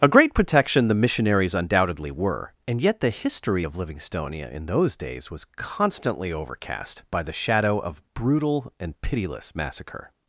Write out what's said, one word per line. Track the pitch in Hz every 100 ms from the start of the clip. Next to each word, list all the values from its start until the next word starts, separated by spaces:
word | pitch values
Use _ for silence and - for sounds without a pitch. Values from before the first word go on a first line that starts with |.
A | 143
great | 269 320
protection | - 196 147 131 143 117
the |
missionaries | 107 120 - 107 101 92
undoubtedly | 92 85 95 92 78 73
were, | 69 95 62 - _
and | - 120
yet | 175 226
the | 123
history | - 277 - - 92
of | 80
Livingstonia | 82 82 73 - 87 73 78 65
in | 71 80
those | 113 175
days | - 65 64 -
was | - -
constantly | - - - 202 - 123 73 90
overcast | 78 67 60 - 53 - - _
by | 90
the | 80
shadow | - - 110 107 104
of | - 78 _
brutal | - 120 147 151 147 120 _
and | 85 -
pitiless | - 127 92 64 -
massacre. | 82 71 - - - - _